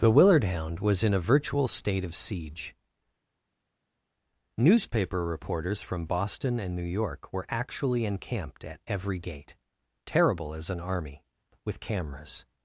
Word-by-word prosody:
The 115 - +7
Willard 150 - +8
hound 85 -2 -4
was 100 -1 +4
in 105 -2 +4
a 95 - +3
virtual 140 - +3
state 95 -5 +2
of 85 -2 -5
siege. 85 -7 -1 1.8
Newspaper 115 - +4
reporters 85 +3 -3
from 85 -3 -5
Boston 100 +8 -1
and 95 -5 -5
New 85 -1 -4
York 105 +4 -4
were 95 -1 -4
actually 125 0 -1
encamped 100 - -6
at - - -11
every 95 -2 -3
gate, 75 -4 -11 0.5
terrible 80 -3 +2
as 80 +3 -4
an 90 -2 -3
army, 85 -5 -5 0.4
with - - -5
cameras. 75 -8 -6
95 Hz, 140 wpm, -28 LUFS, 85-110 Hz, 1.8 s, Willard